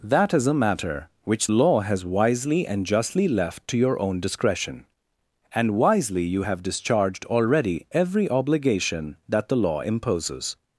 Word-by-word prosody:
That 195 Hz, -, +3 dB
is 140 Hz, -6 st, +3 dB
a 145 Hz, -, +4 dB
matter 105 Hz, -, -1 dB, 0.2 s
which 110 Hz, +1 st, +1 dB
law 110 Hz, -1 st, +5 dB
has 100 Hz, -2 st, -3 dB
wisely 120 Hz, -, +1 dB
and 100 Hz, -2 st, -4 dB
justly 115 Hz, -, +1 dB
left 90 Hz, -, -2 dB
to 125 Hz, -, -2 dB
your 130 Hz, 0 st, +2 dB
own 95 Hz, -2 st, -2 dB
discretion, 95 Hz, +1 st, -2 dB, 0.7 s
and 115 Hz, -2 st, +1 dB
wisely 115 Hz, -, +3 dB
you 95 Hz, +3 st, -2 dB
have 95 Hz, -2 st, -3 dB
discharged 95 Hz, +1 st, -1 dB
already 115 Hz, -, +1 dB
every 180 Hz, +5 st, +1 dB
obligation 130 Hz, -, 0 dB
that -, -, -1 dB
the -, -, +1 dB
law -, -, 0 dB
imposes. 85 Hz, -, -3 dB
110 Hz, 150 wpm, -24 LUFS, 95-135 Hz, 0.7 s, law